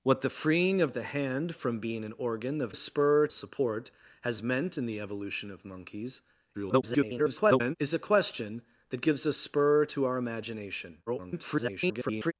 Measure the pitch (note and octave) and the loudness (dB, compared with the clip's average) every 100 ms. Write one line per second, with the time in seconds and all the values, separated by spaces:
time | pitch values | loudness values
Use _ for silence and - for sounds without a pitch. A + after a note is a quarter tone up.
0 | C3 C3 C3+ - D#3 E3 F#3 F#3+ D#3 A#2+ | 4 4 2 0 2 4 4 4 2 0
1 | A2+ C#3+ C3+ C3 E3+ D#3+ B2+ A2+ A2+ A2+ | -4 -4 -2 -2 -4 -4 -4 -2 -4 -4
2 | G#2+ A2+ B2 A2+ B2 D3+ A#2 - - - | -6 -4 -4 -2 -4 -2 -2 -4 -2 2
3 | C#3+ D3 D3 - - - B2 G#2+ B2 _ | 4 6 4 0 -8 0 0 0 -8 _
4 | - _ B2 A2 A#2 B2+ F3 D3+ A#2+ G#2 | -20 _ -4 -2 0 0 0 -2 -4 -4
5 | G2+ G2+ G2+ - G2+ F#2+ G2 F#2 F2 G#2 | -6 -6 -6 -6 -8 -12 -14 -14 -12 -10
6 | B2 - _ _ _ G#2 G2 C3 B2+ B2 | -10 -10 _ _ _ -8 2 2 4 2
7 | A#2+ B2 D3 - G#3+ E3+ A#2+ D#3 C#3+ D#3+ | 2 2 0 4 6 6 4 0 0 0
8 | - G#3 - - G#2+ A2+ _ _ _ B2 | 4 4 4 -2 -6 -8 _ _ _ -2
9 | D#3 C#3+ D#3 C#3 - D3 C#3+ D3 D3 - | 0 2 0 0 -2 2 4 4 2 0
10 | B2+ B2+ A#2+ A2+ G#2+ A2 G2+ - F2+ D#2 | 0 0 -2 -4 -6 -8 -8 -8 -10 -12
11 | A2+ B2 F2+ F2 - D3 A#2 G2 F3+ A#2+ | -6 -6 -6 -8 -2 -2 -2 -2 -2 -2
12 | - A2 D#3+ | -4 -2 -2